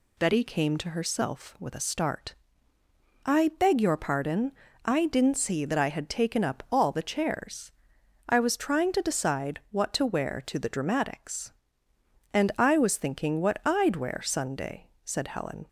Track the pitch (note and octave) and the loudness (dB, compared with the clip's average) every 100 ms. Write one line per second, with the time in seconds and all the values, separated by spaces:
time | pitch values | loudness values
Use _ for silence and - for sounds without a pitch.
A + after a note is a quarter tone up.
0 | _ _ E3+ A3 A#3 - D3+ D3+ F3 E3 | _ _ 2 2 0 0 0 0 -2 -6
1 | E3 - A#2 A#2+ - - - - - - | -4 -2 -2 -4 -14 -12 -12 -6 -6 -2
2 | D#3 - - - _ _ _ _ _ _ | -2 -2 -12 -18 _ _ _ _ _ _
3 | _ _ - D4+ D#4+ D#4 F#4+ C#4 G#3 D#3 | _ _ 2 4 2 4 4 4 2 0
4 | - C#3 C#3+ E3+ C4 - - _ - C#4 | 0 0 0 0 -2 -6 -20 _ -2 0
5 | E4 C4 C4 C4+ - E3 D3 D3+ C#3+ D#3 | 2 4 4 2 -2 -2 0 0 0 -2
6 | D3+ - A#3 A#3+ D#3+ - - C4 D#3+ D#3 | -6 -2 0 2 -2 -4 -2 2 2 0
7 | - - D#4 - - - - _ _ _ | -6 -4 -2 -4 -8 -16 -18 _ _ _
8 | _ _ - A#3+ A#3+ - - D4 F4+ F#4+ | _ _ 0 2 2 -2 0 2 2 0
9 | E4 - E3+ C#3 C#3 D3 _ G3 G#3 - | -2 0 0 0 -4 -8 _ -2 -2 0
10 | C4 E3+ C3+ C3 - D3 B2 C3+ C#3+ B3+ | 2 2 0 -4 -6 -4 -4 -2 0 0
11 | A#3 - - - - _ _ _ _ _ | -2 -6 -12 -12 -12 _ _ _ _ _
12 | _ _ _ G#3 G3+ - C4 D#4 A3 - | _ _ _ 2 2 4 4 6 4 2
13 | C#3+ C3+ D#3 D#3 F#3 - - F#4+ F#4+ E3+ | -4 -2 -2 0 0 0 0 2 2 2
14 | B2+ - - D#3 C3 C3+ - - - _ | -4 -6 -4 -4 -4 -6 -8 -10 -16 _
15 | - - C3+ - G1+ - D3+ | -6 -6 -4 -6 -8 -10 -14